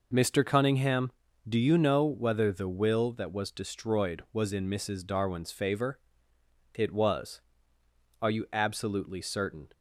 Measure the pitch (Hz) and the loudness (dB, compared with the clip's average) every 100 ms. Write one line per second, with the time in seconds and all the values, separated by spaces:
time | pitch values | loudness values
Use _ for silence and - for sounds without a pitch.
0 | _ 123 123 - 123 139 139 135 135 127 | _ 2 4 2 4 4 4 2 2 0
1 | 127 _ _ _ 113 117 127 170 147 143 | -2 _ _ _ -2 2 4 4 4 4
2 | 151 113 117 110 107 95 95 92 110 113 | 2 0 0 2 0 0 -6 0 2 2
3 | 120 120 87 98 98 - 95 - 113 107 | 0 -4 -6 -6 -6 -8 -10 -8 -2 0
4 | 95 82 - 110 107 101 95 101 - 95 | 0 -4 -6 -4 -2 -2 -2 -4 -4 -8
5 | 87 98 98 85 82 - 98 104 127 - | -2 -2 0 -2 -8 -4 -2 0 -2 -6
6 | _ _ _ _ _ _ _ - 101 101 | _ _ _ _ _ _ _ -4 -2 2
7 | 107 76 - - _ _ _ _ _ _ | 2 0 -6 -16 _ _ _ _ _ _
8 | _ _ 113 110 - 110 107 - 110 98 | _ _ 0 0 -2 -2 -2 -2 -2 -2
9 | 82 90 - 104 98 78 67 _ | -4 -8 -6 -4 -4 -6 -18 _